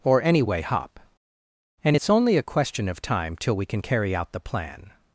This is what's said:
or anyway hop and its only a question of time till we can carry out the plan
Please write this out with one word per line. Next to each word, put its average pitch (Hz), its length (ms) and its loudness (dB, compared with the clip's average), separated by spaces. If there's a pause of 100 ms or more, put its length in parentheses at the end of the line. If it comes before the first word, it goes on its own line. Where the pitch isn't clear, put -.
or 131 180 4
anyway 123 400 2
hop - 380 -6 (840)
and 151 140 4
its - 160 0
only 226 280 4
a 123 60 0
question 120 440 -2
of 90 140 -6
time 85 340 -4
till 113 200 -2
we 98 100 -2
can 104 160 -4
carry 101 360 -2
out 87 160 -4
the 92 80 -8
plan 82 520 -10 (220)